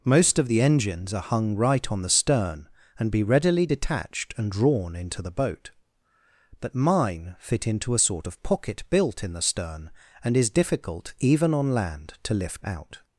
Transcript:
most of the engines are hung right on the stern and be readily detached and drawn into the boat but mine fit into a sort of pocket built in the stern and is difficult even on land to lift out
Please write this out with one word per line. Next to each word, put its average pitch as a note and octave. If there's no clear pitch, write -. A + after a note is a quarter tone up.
most D3+
of C3+
the A#2
engines G2+
are G2
hung A2
right B2
on G2+
the F2+
stern F2
and A2
be G#2+
readily E3
detached -
and G#2+
drawn G2
into F2
the F2+
boat G#2+
but -
mine A#2
fit -
into A2+
a A2+
sort F#2
of -
pocket -
built E3+
in F2
the E2
stern D#2+
and A#2+
is A#2+
difficult -
even D#3
on C#3
land D#2+
to A2+
lift F#2
out -